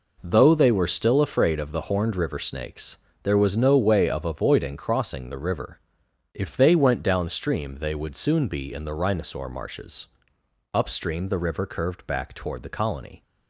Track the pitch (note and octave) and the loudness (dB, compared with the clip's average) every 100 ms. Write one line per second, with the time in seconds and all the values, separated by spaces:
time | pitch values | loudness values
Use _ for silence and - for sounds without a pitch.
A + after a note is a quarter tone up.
0 | _ _ F2 G#2+ C#3 D#3 C3 G2+ F2 - | _ _ 2 6 6 8 6 4 2 2
1 | A2+ C3+ C#3+ - F#2 D2+ D2 D#2 - G2+ | 2 2 2 2 2 2 -2 -6 -2 0
2 | A2 F#2 E2 D2 - C2+ A1+ - - - | 0 0 -2 -2 -6 -8 -10 -12 -14 -14
3 | _ _ G2+ G#2 G2+ G#2 C3 C#3 G#2+ G#2+ | _ _ 2 4 4 4 4 4 4 4
4 | E2+ D2 E2 D#2 A2+ C#3+ C#2 C#2+ - A#2+ | 4 0 -4 -2 2 2 0 -8 -4 -2
5 | - C#2 B1+ C#2 E2 D#2+ A#1+ - _ _ | -2 -6 -8 -6 -4 -4 -6 -14 _ _
6 | _ _ _ - F#2+ - C#3 E3+ C3+ A#2 | _ _ _ -8 -8 4 4 6 4 2
7 | F2+ F#2 E2+ - - A2 C#2 C2+ D2+ D2+ | 2 0 0 -4 -2 -2 -4 -4 -4 -4
8 | D2+ - - D#3+ A#2+ D2 C2+ C2 D2+ D2+ | -6 -4 0 0 0 -4 -6 -6 -6 -2
9 | F2+ F#2 - C#2 C2 B1+ G1+ - - - | 0 0 -4 -8 -8 -8 -10 -12 -12 -12
10 | - _ _ _ _ _ _ - - - | -14 _ _ _ _ _ _ -2 -2 -2
11 | F2+ D#2+ F#2+ F#2+ E2+ D#2 G2 - E2+ F2 | -4 -4 -2 -2 -2 -4 -6 -4 -4 -4
12 | - C2+ C2 - D2+ C2 C#2 - A2 D2+ | -6 -6 -6 -10 -8 -8 -10 -4 -4 -4
13 | G1+ - _ _ | -12 -20 _ _